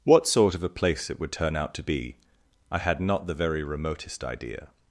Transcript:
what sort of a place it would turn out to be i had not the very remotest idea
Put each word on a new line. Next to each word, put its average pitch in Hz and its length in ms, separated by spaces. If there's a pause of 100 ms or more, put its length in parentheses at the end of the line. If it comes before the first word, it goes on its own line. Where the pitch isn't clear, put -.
what 160 240
sort 104 280
of 85 80
a 90 60
place - 400
it - 100
would 78 120
turn 78 240
out 76 200
to - 80
be 64 320 (560)
i 87 80
had 90 200
not 95 280
the 87 60
very 80 300
remotest 76 600
idea 62 460 (200)